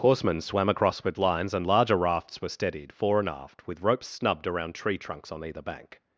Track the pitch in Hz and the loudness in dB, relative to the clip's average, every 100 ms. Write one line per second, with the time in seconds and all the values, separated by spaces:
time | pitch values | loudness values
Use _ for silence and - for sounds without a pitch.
0 | 123 131 104 82 - 98 98 98 98 - | 6 4 2 0 -2 2 2 4 2 2
1 | 95 87 95 85 98 95 87 104 117 95 | -4 0 2 2 0 -2 4 4 4 4
2 | 87 85 - - 90 - 95 78 73 - | 2 0 -4 -10 -10 -4 -4 -4 -14 -2
3 | 104 104 98 69 69 - - 87 98 127 | 2 2 0 -6 -14 -14 -12 -2 0 0
4 | - - 113 80 92 87 82 - 107 95 | -4 -4 -2 -2 -2 -4 -6 -4 -4 -4
5 | - 95 - 80 80 78 71 - - - | -8 -12 -10 -10 -10 -10 -10 -12 -16 -20
6 | _ | _